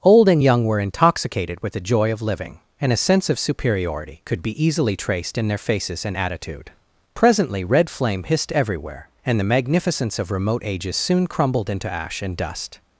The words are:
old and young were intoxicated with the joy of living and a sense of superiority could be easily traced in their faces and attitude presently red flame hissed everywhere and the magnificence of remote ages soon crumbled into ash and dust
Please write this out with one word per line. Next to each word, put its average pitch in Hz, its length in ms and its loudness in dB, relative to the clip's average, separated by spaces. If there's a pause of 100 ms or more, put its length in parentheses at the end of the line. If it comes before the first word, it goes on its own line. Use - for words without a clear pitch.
old 208 240 8
and 165 160 6
young 120 220 6
were 107 160 2
intoxicated 98 800 0
with - 120 -6
the 101 80 -6
joy 107 320 2
of 113 100 -6
living 95 380 -6 (200)
and 131 120 2
a 113 40 2
sense 185 320 2
of 139 100 0
superiority 87 880 -4
could 90 200 -4
be 113 200 -2
easily 139 320 2
traced - 400 -4
in 110 120 0
their 104 100 -2
faces - 480 -4
and 98 100 -4
attitude 85 580 -8 (420)
presently 165 500 2
red 139 260 2
flame 101 340 -2
hissed - 280 -2
everywhere 80 560 -4 (180)
and 117 140 2
the 98 60 0
magnificence 131 760 0
of 95 120 -4
remote 101 340 -2
ages 92 320 -4
soon 180 300 0
crumbled 127 420 -2
into 98 200 -4
ash 82 320 -8
and 92 140 -6
dust - 460 -8 (180)